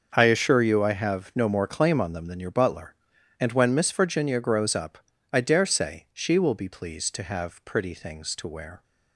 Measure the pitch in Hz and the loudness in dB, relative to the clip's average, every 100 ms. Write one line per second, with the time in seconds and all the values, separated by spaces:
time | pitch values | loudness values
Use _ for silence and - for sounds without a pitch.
0 | _ - 117 113 - 127 113 107 104 101 | _ 4 4 4 4 4 6 4 2 0
1 | 107 98 95 127 113 101 98 - 160 147 | -2 -2 -4 -2 0 0 -2 0 2 2
2 | 85 82 85 90 92 120 127 80 85 _ | -2 -6 -8 -8 -4 0 0 0 -16 _
3 | _ _ _ _ 127 127 123 135 175 - | _ _ _ _ -2 2 4 4 0 0
4 | 185 160 147 123 117 107 107 98 80 - | 0 0 -2 -2 0 0 0 -2 -6 -14
5 | _ _ _ 135 123 160 190 - 78 82 | _ _ _ -2 2 2 2 0 -2 -6
6 | _ - - 175 170 104 95 - 87 80 | _ -10 0 2 2 -2 -6 -8 -12 -6
7 | - - 90 95 87 - - - 92 82 | -6 -6 -6 -6 -6 -10 -4 -4 -4 -10
8 | 82 78 78 - 87 78 78 90 _ _ | -12 -12 -10 -10 -10 -10 -14 -16 _ _
9 | _ | _